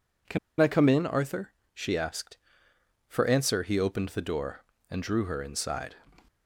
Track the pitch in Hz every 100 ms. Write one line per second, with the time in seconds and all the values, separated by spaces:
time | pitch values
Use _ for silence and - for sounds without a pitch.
0 | _ _ _ 160 _ - 156 160 143 139
1 | 165 135 139 180 196 _ _ - - 85
2 | 82 - - - _ _ _ _ _ _
3 | _ - 120 135 135 98 90 98 95 104
4 | 95 - 87 78 69 - _ _ _ 90
5 | 90 110 95 73 69 71 - 73 - -
6 | - - _ _